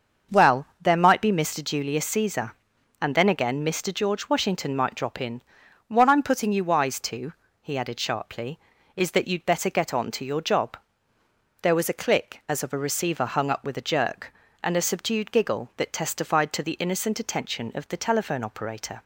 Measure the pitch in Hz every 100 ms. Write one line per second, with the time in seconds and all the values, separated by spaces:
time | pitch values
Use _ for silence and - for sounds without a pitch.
0 | _ _ _ 202 156 127 - _ 185 170
1 | 180 190 220 180 151 - 143 147 139 151
2 | - 214 214 - 110 _ _ _ _ _
3 | 151 131 196 185 120 139 151 165 - 185
4 | 202 208 - 285 - 185 143 135 127 -
5 | 123 - 123 120 _ _ _ _ _ 226
6 | 254 285 269 262 220 196 175 165 135 -
7 | - 117 131 - _ _ - 135 120 120
8 | - 113 - - 120 156 _ _ _ -
9 | 180 190 180 180 - 170 196 180 165 127
10 | 113 - 131 147 160 190 117 - _ _
11 | _ _ _ _ _ _ 175 165 170 -
12 | - 214 - - - 147 143 139 143 -
13 | 175 160 120 151 143 139 143 127 - 151
14 | 123 - - _ _ _ - 175 - 185
15 | - 220 208 233 202 110 123 - - -
16 | 160 - 160 160 151 - 156 - 175 185
17 | 220 220 220 147 127 - 117 139 - 175
18 | - 226 - 139 107 - 110 110 - -